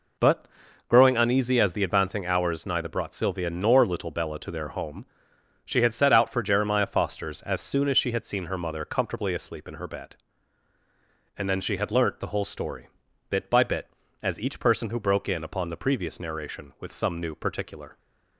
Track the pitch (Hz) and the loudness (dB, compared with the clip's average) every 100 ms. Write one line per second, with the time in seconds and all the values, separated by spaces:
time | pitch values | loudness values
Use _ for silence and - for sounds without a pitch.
0 | _ _ 120 165 - _ - _ _ 120 | _ _ 2 2 -6 _ -20 _ _ 8
1 | 131 120 117 131 120 123 104 104 95 101 | 8 6 4 2 2 4 4 2 2 2
2 | 95 107 90 90 87 82 98 85 80 92 | 2 -2 0 2 2 -2 -2 -4 -2 -4
3 | 82 - 107 90 87 87 104 131 110 90 | -4 -2 -2 0 -2 0 4 4 4 0
4 | 82 80 80 76 - 82 78 95 80 78 | -4 -4 -4 -4 -6 -6 -6 -6 -6 -8
5 | - _ _ _ _ _ - 131 120 - | -14 _ _ _ _ _ -4 0 0 2
6 | 139 113 113 123 107 101 104 104 98 101 | 4 4 4 -2 2 2 2 0 2 0
7 | 85 - 80 76 - 95 - 139 143 135 | 0 -2 -8 -8 -4 0 2 2 2 0
8 | 131 113 - 101 85 92 82 78 78 - | 0 -4 -4 -6 -4 -4 -2 -4 -4 -2
9 | 120 120 101 87 - 80 78 78 87 76 | -2 -2 -2 -2 -4 -8 -12 -10 -8 -10
10 | 67 - _ _ _ _ _ _ _ _ | -12 -20 _ _ _ _ _ _ _ _
11 | _ _ _ - 98 95 - 95 101 117 | _ _ _ -6 -2 -2 -2 -2 0 2
12 | 110 - 95 104 101 - 82 65 - _ | 2 -2 -4 -2 -2 -4 -4 -6 -14 _
13 | _ _ _ 98 - 123 120 82 - _ | _ _ _ -4 2 2 2 -2 -6 _
14 | _ _ 98 87 120 - 120 110 110 117 | _ _ -4 -2 -4 0 0 0 -2 -2
15 | 101 98 - 87 80 95 85 82 135 127 | 0 0 0 -4 -4 -4 -4 -2 -2 0
16 | 85 - 85 78 76 - 71 _ 90 - | -2 -4 -6 -6 -8 -10 -14 _ -6 -2
17 | 98 85 85 76 101 - - 76 71 - | -2 -2 -4 -4 -4 -4 -8 -12 -14 -18
18 | _ _ _ | _ _ _